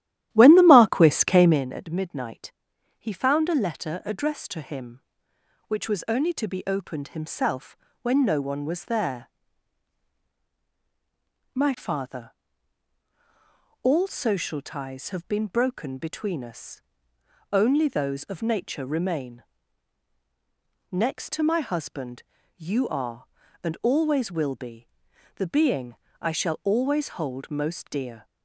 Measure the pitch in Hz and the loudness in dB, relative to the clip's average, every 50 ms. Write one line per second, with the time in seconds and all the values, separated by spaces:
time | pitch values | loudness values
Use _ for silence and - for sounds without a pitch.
0 | _ _ _ _ _ _ _ 214 226 277 330 370 359 349 294 247 220 - - - | _ _ _ _ _ _ _ 10 10 12 12 12 12 12 10 10 10 6 6 6
1 | 175 151 - - - - - 180 180 170 160 143 135 127 127 - - - 160 185 | 6 6 6 2 -2 4 6 6 8 8 6 4 0 -4 -8 -10 -8 -6 -6 -6
2 | 190 170 - 139 123 113 113 _ - - _ _ _ _ _ _ _ _ _ _ | -6 -6 -6 -8 -8 -8 -10 _ -20 -20 _ _ _ _ _ _ _ _ _ _
3 | _ 226 190 - - 262 285 320 311 302 339 277 208 170 151 - - 156 156 185 | _ -8 -6 -2 0 0 2 2 0 0 0 0 0 -2 -4 -6 -8 -8 -8 -6
4 | - 180 202 - - 302 - - - - - 165 139 - 156 135 123 120 117 131 | -6 -8 -6 -4 -4 -4 -4 -6 -12 -12 -10 -10 -8 -8 -10 -10 -10 -12 -16 -20
5 | _ _ _ _ _ _ _ _ _ _ _ _ _ _ 214 208 - - 214 175 | _ _ _ _ _ _ _ _ _ _ _ _ _ _ -6 -6 -4 -4 -4 -4
6 | - - 226 254 294 349 339 - 226 185 190 185 - - 190 196 185 - - 147 | -2 -4 -2 0 0 -2 -2 -4 -6 -6 -6 -6 -4 -4 -4 -4 -6 -6 -8 -8
7 | 143 - - 160 156 - - - 277 214 139 131 - - - _ _ _ _ _ | -8 -8 -8 -10 -8 -8 -6 -2 -2 -2 -2 -4 -8 -16 -20 _ _ _ _ _
8 | _ 240 254 285 269 208 160 147 135 139 139 143 147 147 175 170 - - 233 220 | _ 0 2 2 2 2 2 0 -2 -4 -6 -4 -4 -6 -6 -8 -6 -4 -2 -2
9 | 190 143 127 120 127 _ _ _ _ _ _ _ _ _ _ _ _ _ _ _ | -2 -2 -6 -8 -12 _ _ _ _ _ _ _ _ _ _ _ _ _ _ _
10 | _ _ _ _ _ _ _ _ _ _ _ _ _ _ _ _ _ _ _ _ | _ _ _ _ _ _ _ _ _ _ _ _ _ _ _ _ _ _ _ _
11 | _ _ _ _ _ _ _ _ _ _ _ 254 285 285 254 - - - 160 143 | _ _ _ _ _ _ _ _ _ _ _ -2 0 0 -2 -4 -4 -6 -4 -4
12 | 131 - - 123 117 117 _ _ _ _ _ _ _ _ _ _ _ _ _ _ | -6 -8 -10 -14 -14 -14 _ _ _ _ _ _ _ _ _ _ _ _ _ _
13 | _ _ _ _ _ _ _ _ _ _ _ _ _ _ _ _ - 254 285 339 | _ _ _ _ _ _ _ _ _ _ _ _ _ _ _ _ 0 2 2 2
14 | 381 392 - - - 240 202 180 - - 160 143 - - - 147 135 135 131 135 | 0 -2 -6 -4 -2 -2 -2 -2 -4 -6 -8 -8 -10 -10 -10 -10 -10 -10 -12 -12
15 | - - - 175 - _ 208 214 220 196 - 233 247 262 - - - 135 131 131 | -10 -10 -10 -10 -6 _ -4 -4 -4 -4 -2 -2 -2 -2 -4 -8 -10 -10 -8 -8
16 | 160 156 - - - 202 180 143 123 117 113 - - - - _ _ _ _ _ | -8 -10 -10 -8 -6 -6 -6 -6 -8 -10 -14 -18 -20 -20 -20 _ _ _ _ _
17 | _ _ _ _ _ _ _ _ _ _ - 190 208 240 277 302 320 285 - 156 | _ _ _ _ _ _ _ _ _ _ 2 2 4 4 4 2 2 2 0 -2
18 | 139 139 139 139 - - 190 - 226 226 226 202 - - - - 131 131 151 165 | -2 -2 -4 -6 -8 -12 -8 -6 -2 -2 -2 -2 -4 -8 -8 -8 -6 -4 -2 -2
19 | 175 190 175 143 131 123 120 120 - _ _ _ _ _ _ _ _ _ _ _ | -2 -2 -4 -4 -6 -10 -14 -18 -20 _ _ _ _ _ _ _ _ _ _ _
20 | _ _ _ _ _ _ _ _ _ _ _ _ _ _ _ _ _ _ - 180 | _ _ _ _ _ _ _ _ _ _ _ _ _ _ _ _ _ _ -2 -2
21 | 208 269 - - - - - - 302 311 330 339 262 - 185 165 - - _ 139 | -2 -2 -2 -6 -12 -10 -4 -2 0 0 0 -2 -2 -4 -4 -6 -6 -6 _ -10
22 | 131 123 123 - - _ _ _ _ _ _ _ 160 165 208 240 262 - - 139 | -8 -8 -10 -14 -18 _ _ _ _ _ _ _ -8 -4 -2 -2 -2 -2 -4 -6
23 | 127 120 117 117 - _ _ _ _ _ _ _ - 170 160 - - 240 269 311 | -6 -6 -8 -12 -18 _ _ _ _ _ _ _ -6 -6 -6 -2 0 0 2 2
24 | 320 302 302 277 233 - 180 165 151 143 135 - 127 120 117 113 _ _ _ _ | 0 0 0 -2 -2 -4 -4 -2 -2 -2 -4 -8 -10 -14 -14 -16 _ _ _ _
25 | _ _ _ _ _ _ _ - 196 170 - 294 320 285 185 135 123 120 117 _ | _ _ _ _ _ _ _ -6 -6 -2 0 2 2 2 0 -2 -4 -8 -14 _
26 | _ _ _ _ - 165 156 - - 190 - - _ 202 202 240 262 269 285 302 | _ _ _ _ -6 -4 -4 -2 -4 -4 -4 -2 _ 0 0 0 0 0 -2 -2
27 | 285 - - - 160 135 127 135 135 - 147 143 147 156 170 - - _ - 143 | -4 -6 -6 -6 -6 -6 -6 -8 -8 -6 -4 -4 -4 -4 -4 -8 -14 _ -6 -6
28 | 131 123 117 110 - _ _ _ | -6 -6 -10 -16 -20 _ _ _